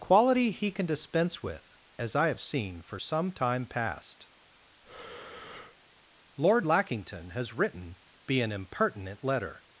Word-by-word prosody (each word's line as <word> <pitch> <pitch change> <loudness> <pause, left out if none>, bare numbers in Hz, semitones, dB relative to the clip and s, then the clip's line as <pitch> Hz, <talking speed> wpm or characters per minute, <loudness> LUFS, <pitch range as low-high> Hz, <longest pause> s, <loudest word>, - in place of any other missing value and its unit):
Quality 245 +5 +7
he 205 0 -2
can 190 -1 -2
dispense 165 +2 0
with - - -10 0.2
as 115 -2 -3
I 165 - +5
have 160 - -2
seen 95 - -3
for - - -11
some 165 +4 -1
time 125 -2 0
past. - - -5 2.1
"Lord 190 +7 +5
Lackington 125 - 0
has 120 0 -5
written 90 +1 -2 0.3
be 135 -2 +2
an 115 -2 0
impertinent 100 - -3
letter. 135 -1 -2
135 Hz, 130 wpm, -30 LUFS, -, 2.1 s, Quality